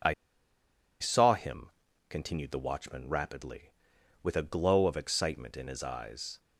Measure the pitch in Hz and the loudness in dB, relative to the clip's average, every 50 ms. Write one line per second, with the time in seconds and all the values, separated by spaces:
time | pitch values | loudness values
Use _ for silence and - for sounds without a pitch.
0 | - 78 156 _ _ _ _ _ _ _ _ _ _ _ _ _ _ _ _ _ | 2 0 0 _ _ _ _ _ _ _ _ _ _ _ _ _ _ _ _ _
1 | - - - 127 120 123 110 - - 73 - - 62 - _ _ _ _ _ _ | -6 0 6 8 8 8 8 4 0 -8 -8 -8 -12 -18 _ _ _ _ _ _
2 | _ _ - 80 78 - 87 78 71 64 - 67 65 65 69 69 - - - 69 | _ _ -8 -6 -4 -2 -4 -4 -4 -4 -6 -4 -4 -4 -4 -4 -6 -10 -12 -12
3 | 62 65 76 73 73 - - 67 - 65 60 - - _ _ _ _ _ _ _ | -6 -2 -2 -2 -2 -4 -8 -12 -12 -12 -14 -14 -16 _ _ _ _ _ _ _
4 | _ _ _ _ - 90 - 82 76 73 - 85 85 92 95 98 95 87 76 78 | _ _ _ _ -4 0 0 0 -2 0 -2 2 4 6 6 6 6 4 2 -2
5 | 71 - - - - 80 78 - 62 60 - 65 64 65 67 65 67 65 64 60 | -4 -2 -2 0 0 -2 -2 -6 -10 -12 -10 -10 -10 -8 -8 -6 -6 -6 -6 -8
6 | 57 55 57 58 - - - - _ _ _ | -8 -12 -12 -12 -12 -12 -12 -16 _ _ _